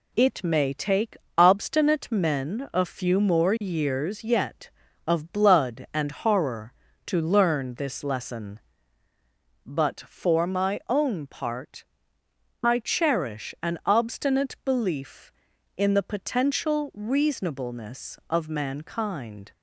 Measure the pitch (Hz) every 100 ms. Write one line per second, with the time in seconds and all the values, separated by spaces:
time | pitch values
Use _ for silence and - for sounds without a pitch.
0 | _ - 254 - 170 160 139 139 - 196
1 | 226 - _ - 180 202 - 311 294 302
2 | - 214 160 143 135 220 277 180 180 -
3 | 180 190 208 165 170 226 196 165 147 131
4 | 156 214 220 226 131 - - _ _ _
5 | - 170 160 202 208 175 127 120 - 156
6 | 147 - 226 202 143 113 107 _ _ _
7 | - 175 160 202 180 147 127 120 139 -
8 | 143 127 - 117 104 101 _ _ _ _
9 | _ _ _ _ _ _ - 143 147 -
10 | - - 180 160 180 185 190 208 - 277
11 | 294 185 143 - 127 120 147 - _ _
12 | _ _ _ _ _ _ 240 240 - -
13 | 320 226 127 107 - - 170 175 - 214
14 | 233 - 277 269 277 - - 254 214 147
15 | 135 - - _ _ _ _ - 202 202
16 | - 196 - 247 277 - 311 302 294 202
17 | 208 277 302 262 180 139 123 120 107 147
18 | - - _ 165 156 151 139 139 - -
19 | 214 165 117 101 98 _